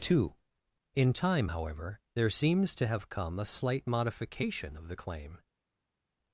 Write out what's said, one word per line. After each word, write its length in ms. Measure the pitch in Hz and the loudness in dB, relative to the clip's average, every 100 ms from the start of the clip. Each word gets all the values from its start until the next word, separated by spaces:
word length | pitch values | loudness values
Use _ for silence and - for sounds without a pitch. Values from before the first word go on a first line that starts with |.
Two 320 | - 175 90 - _ _ _ _ _ | 4 4 4 -4 _ _ _ _ _
In 180 | 139 127 | 2 4
time, 360 | 127 180 180 95 | 4 2 2 2
however, 520 | 82 80 76 87 107 _ | -2 -4 -6 -8 -10 _
there 140 | - 113 | 0 0
seems 440 | - 151 180 190 | 4 4 4 2
to 120 | - 117 | 0 0
have 220 | 110 - | 0 -4
come 280 | - 85 90 | -6 -4 -2
a 80 | |
slight 400 | 104 - 127 135 | -4 -2 -2 -2
modification 920 | - 120 117 - 113 - 226 - - | 0 0 0 -4 -10 -6 -6 -4 -8
of 140 | 76 82 | -12 -10
the 80 | |
claim. 460 | 90 - 80 73 87 _ _ _ _ _ _ _ _ _ | -10 -8 -10 -10 -16 _ _ _ _ _ _ _ _ _